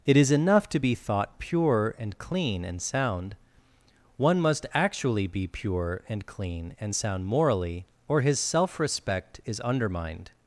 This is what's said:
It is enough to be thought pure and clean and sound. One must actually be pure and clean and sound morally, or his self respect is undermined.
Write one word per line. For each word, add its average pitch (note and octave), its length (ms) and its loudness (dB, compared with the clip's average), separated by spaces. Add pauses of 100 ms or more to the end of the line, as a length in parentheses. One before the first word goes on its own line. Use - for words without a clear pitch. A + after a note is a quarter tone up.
It C#3 120 6
is C#3 140 8
enough F3+ 380 6
to D#3+ 100 0
be C3 160 2
thought - 440 -2
pure B2+ 600 2
and G#2+ 200 -6
clean A#2+ 460 -2
and F2+ 160 -6
sound. G2 560 -2 (800)
One E3+ 240 4
must D#3 340 2
actually C3 520 0
be F#2 200 -4
pure F2+ 640 -4
and G#2 180 -6
clean F2 540 -8
and G#2 160 -6
sound F#2+ 320 -4
morally, F#2+ 600 0 (220)
or D3 140 2
his C#3 180 2
self F3 400 -2
respect - 640 -4
is G#2+ 160 -8
undermined. F2+ 680 -4 (160)